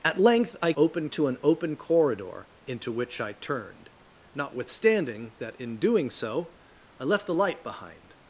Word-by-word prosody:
At 165 +3 +2
length 235 +3 +6
I 170 -1 +3
open 155 0 +2
to 150 -2 +1
an 125 - -4
open 155 +1 +2
corridor, 165 -2 +1 0.2
into 120 -1 -5
which 120 +1 -3
I - - -5
turned; - - -8 0.4
notwithstanding 140 - 0
that, 115 - -10
in 115 -3 -8
doing 220 - +2
so, - - -3 0.4
I - - -9
left 205 0 +1
the 175 - -1
light 200 +3 +1
behind. - - -14
155 Hz, 160 wpm, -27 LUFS, 125-185 Hz, 0.4 s, length